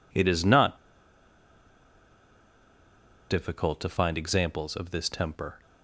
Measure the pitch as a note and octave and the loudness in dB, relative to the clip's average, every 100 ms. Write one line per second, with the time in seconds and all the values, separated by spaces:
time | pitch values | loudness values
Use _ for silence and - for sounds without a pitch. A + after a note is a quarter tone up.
0 | _ - F#2 E2+ F#2+ C#3 A2+ - _ _ | _ 2 2 4 6 6 4 -2 _ _
1 | _ _ _ _ _ _ _ _ _ _ | _ _ _ _ _ _ _ _ _ _
2 | _ _ _ _ _ _ _ _ _ _ | _ _ _ _ _ _ _ _ _ _
3 | _ _ _ F2+ - E2 E2 D2+ E2+ - | _ _ _ -4 -4 -4 -4 -2 -6 0
4 | F2 E2 D#2+ F#2+ E2+ D#2+ D#2 - F2+ E2+ | 0 0 -2 0 0 -4 -8 -10 -8 -6
5 | - - E2+ D#2 D#2 - _ _ | -6 -6 -6 -6 -12 -14 _ _